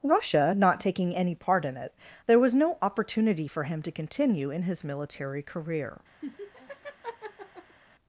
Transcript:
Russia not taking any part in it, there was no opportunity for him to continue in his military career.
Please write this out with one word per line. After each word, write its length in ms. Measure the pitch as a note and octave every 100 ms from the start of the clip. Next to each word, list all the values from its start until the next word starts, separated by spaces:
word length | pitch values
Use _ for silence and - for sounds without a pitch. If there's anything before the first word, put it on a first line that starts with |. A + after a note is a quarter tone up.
Russia 520 | C#4 F#4+ - D3+ D3 G3
not 240 | F#3+ -
taking 340 | G3+ F3+ F3
any 220 | F3 F3+ E3
part 300 | - F#3 D3
in 100 | C3
it, 180 | B2+ _ - - -
there 100 | A#3
was 160 | B3+
no 240 | B3+ D#4+ E4+
opportunity 640 | G3 - G3+ A3 A3 E3
for 200 | D3 -
him 160 | D3 D#3+
to 100 | D#3
continue 580 | - D#3 - C#4+ F3+ C#3
in 120 | D#3
his 200 | F3+ F3
military 600 | D3+ C#3+ C#3+ - C#3 C#3+
career. 560 | C#3+ F3 D#3+ D#3+ B2+ - _ _ C#4+ A#3 G4+ - C4 C#5 D5 - A#4 A#4 G#4+ G#4 F#4+ F#4 - _ _ _